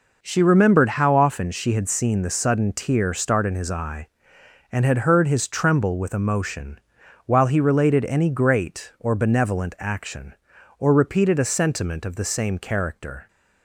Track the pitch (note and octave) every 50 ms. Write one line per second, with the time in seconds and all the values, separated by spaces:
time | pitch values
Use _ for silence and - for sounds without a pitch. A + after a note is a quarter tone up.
0 | _ _ _ _ _ - - F3+ F3+ F3 F3+ F#3 G#3 G#3+ G3+ E3 C3 A2 - -
1 | D3 C#3+ C#3 C#3 C#3+ C#3+ - - F#2 F2 F2 - - A#2+ A2 A2 G2 - - -
2 | B2 A#2 A2 G2 F#2 F2 - - - B2 A#2 A2 A2 G2+ - - - - C3 A#2
3 | G2+ F#2 F2 - - - A2+ A2 G#2 G2 F#2 F2+ F2 E2+ F2+ E2 E2 D#2 D2+ D2+
4 | D2+ _ _ _ _ _ _ _ _ - _ _ _ _ - B2 B2 C3+ C3 A#2+
5 | A2+ D#3+ E3+ F3 E3 C#3+ C#3+ B2 - - - - - D#3+ D#3+ D3 G#2+ F#2+ F2+ F2+
6 | F#2 F2+ - G2+ G2+ G#2 G#2 G2+ F#2 - - - C#2+ C#2 D2 - _ _ _ _
7 | - - - _ _ - A#2+ B2+ C3 B2 C#3+ D#3 C#3 C#3+ C#3 C#3+ D3 D3+ C#3+ C#3
8 | A#2+ - C3+ D3 E3 E3 C3+ B2+ B2+ C3 C3 A2 F2 D#2+ _ - - - _ _
9 | - A#2 A2+ G2+ A2+ A2 A#2 B2+ B2+ G#2 G2 F2+ F#2 F2+ - - - G#2 G#2 F#2+
10 | - - - C#2 C#2 D2 - _ _ _ _ - - _ _ _ - C#3+ C#3+ C#3+
11 | C#3+ - - F#3+ G3 F#3+ F3+ C#3+ C3 - - - E3+ D#3+ - - G2+ E2+ E2 D#2+
12 | - F#2+ F2 - G2 - - - A2 G#2 F#2+ F2+ - - A2+ G2+ F2+ E2 - _
13 | - C#2+ C2 C2 - _ _ _ _ _ _ _